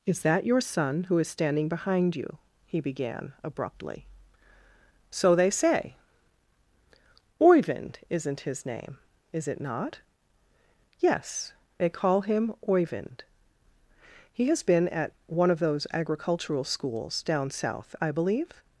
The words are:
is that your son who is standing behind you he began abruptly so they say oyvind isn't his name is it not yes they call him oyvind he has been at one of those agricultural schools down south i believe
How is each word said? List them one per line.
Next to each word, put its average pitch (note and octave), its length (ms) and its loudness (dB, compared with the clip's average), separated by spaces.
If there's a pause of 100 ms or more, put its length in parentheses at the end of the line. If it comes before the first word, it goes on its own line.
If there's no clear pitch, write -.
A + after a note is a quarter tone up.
is F3 180 0
that D#3+ 220 2
your B3 160 2
son D#3 420 -2
who F3+ 160 2
is D#3+ 80 0
standing D3+ 420 -2
behind F3+ 460 0
you - 220 -10 (280)
he - 160 -4
began C3+ 520 -6 (100)
abruptly - 640 -8 (1000)
so F3+ 260 4
they F3+ 140 4
say - 480 0 (1400)
oyvind D#4 600 6 (100)
isn't D3+ 320 -4
his - 240 -6
name B2+ 320 -8 (360)
is D#3+ 140 -4
it C#3 120 -6
not D3 400 -6 (1000)
yes - 540 0 (240)
they E3+ 120 2
call F#3+ 320 2
him G#3+ 320 0 (140)
oyvind E3 560 -2 (1080)
he B3 160 -2
has D#4 160 0
been F3 260 4
at D#3+ 220 -4 (160)
one F3 240 2
of E3 80 0
those D3+ 340 0
agricultural D#3+ 680 -2
schools - 600 -6
down C#3 280 -2
south - 500 -6
i D#3+ 100 -2
believe F#3+ 420 -2 (260)